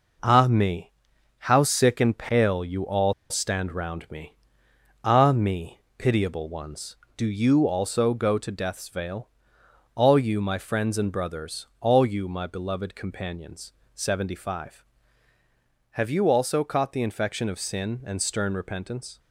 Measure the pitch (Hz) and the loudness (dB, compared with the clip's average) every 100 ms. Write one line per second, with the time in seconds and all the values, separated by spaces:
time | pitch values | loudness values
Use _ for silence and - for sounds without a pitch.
0 | _ _ 117 123 127 113 98 87 - _ | _ _ 6 6 8 4 2 -2 -10 _
1 | _ _ _ _ - 127 147 - 127 - | _ _ _ _ 4 4 4 4 4 4
2 | 117 - - 117 107 90 87 92 - 98 | 0 0 0 2 4 0 -4 -4 -2 0
3 | 98 98 _ - - 95 92 87 85 82 | 0 0 _ -6 -2 -2 -2 -4 -6 -8
4 | - 78 78 _ _ _ _ _ _ _ | -10 -14 -14 _ _ _ _ _ _ _
5 | 110 120 139 127 101 92 82 - _ - | 4 6 6 4 0 -2 -8 -16 _ -2
6 | 127 113 95 82 78 82 76 76 - - | 2 2 0 -4 -8 -10 -12 -14 -16 -18
7 | _ - 113 101 123 147 131 92 98 - | _ -6 -4 0 4 4 4 0 -2 0
8 | 117 120 107 107 - 98 92 - - 90 | 0 0 0 0 -4 -6 -8 -8 -10 -8
9 | 87 98 - _ _ _ _ _ _ - | -6 -8 -12 _ _ _ _ _ _ 4
10 | 127 143 117 104 98 95 - 110 110 107 | 6 6 4 -2 -2 -4 -2 -2 0 -2
11 | 101 95 87 82 78 - - _ 117 131 | -2 -4 -6 -8 -10 -14 -16 _ 4 4
12 | 123 101 92 90 90 95 92 95 95 - | 4 -2 -4 -6 -6 -6 -6 -6 -8 -8
13 | 95 - 90 85 78 85 - _ _ - | -12 -8 -10 -10 -14 -16 -20 _ _ -8
14 | - 95 95 90 - 90 76 - _ _ | -4 -2 -2 -6 -8 -8 -10 -18 _ _
15 | _ _ _ _ _ _ _ _ _ - | _ _ _ _ _ _ _ _ _ -6
16 | 113 165 190 120 131 151 147 139 135 135 | -2 0 2 2 0 -2 -2 -2 -2 -2
17 | 117 - 107 - 110 90 - 98 101 120 | -4 -2 -4 -2 -4 -4 -6 -6 -6 -8
18 | 127 98 - 113 101 95 - 92 95 123 | -8 -6 -4 -2 -2 -4 -6 -10 -8 -10
19 | - - _ | -12 -20 _